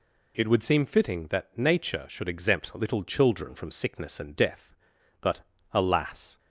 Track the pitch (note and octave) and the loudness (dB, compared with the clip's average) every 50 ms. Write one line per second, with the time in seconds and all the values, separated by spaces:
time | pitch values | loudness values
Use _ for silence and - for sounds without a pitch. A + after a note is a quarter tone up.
0 | _ _ _ _ _ _ _ - A2 A2 A#2 A2+ - - D3+ D3 C#3+ - - A3 | _ _ _ _ _ _ _ -2 2 4 4 2 4 4 4 2 2 4 2 2
1 | A3 - F#2 E2+ D#2+ D#2+ - F#2+ - _ _ A#2 A#2+ D3+ F3 F3+ - - - D#2 | 2 2 -2 -4 -4 -2 -2 -4 -4 _ _ 0 2 2 2 2 0 -4 -6 -6
2 | C#2 - - - F#2+ F2+ F2 E2+ F2 G#2 G2 D#2+ - - - F#2 A2 - A#2 G#2+ | -8 -10 -10 -6 -6 -6 -4 -2 2 2 2 2 0 -10 -6 -4 -2 0 0 -2
3 | F2+ - - - C#3 B2 G#2 - D2 C2 F2 - - D#2 - - - - - - | -2 -4 2 4 4 4 4 0 -6 -10 -10 -10 -6 -4 -2 -2 -2 -4 -4 -8
4 | E2 D2 - - D2+ D2 D2 - A#2 F#2 - - - _ _ _ _ _ _ _ | -8 -8 -6 -8 -8 -10 2 2 2 2 2 -10 -20 _ _ _ _ _ _ _
5 | _ _ _ _ - F#2 E2+ - - _ _ _ _ _ - G#2 F#2+ F#2 F2+ E2 | _ _ _ _ -2 -2 -2 -2 -8 _ _ _ _ _ 0 2 4 4 2 2
6 | D#2+ - - - - - - _ _ _ | 0 -4 -10 -12 -12 -12 -12 _ _ _